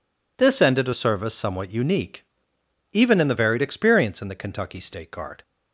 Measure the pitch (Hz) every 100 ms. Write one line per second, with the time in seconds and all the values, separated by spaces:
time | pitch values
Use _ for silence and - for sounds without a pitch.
0 | _ _ _ - 269 262 147 131 127 120
1 | 120 101 110 - 104 92 95 110 135 190
2 | 90 - _ _ _ _ _ _ _ 202
3 | 247 196 147 117 110 113 139 - 220 226
4 | 113 - 101 95 104 98 101 95 - 90
5 | 80 - 73 - _ _ _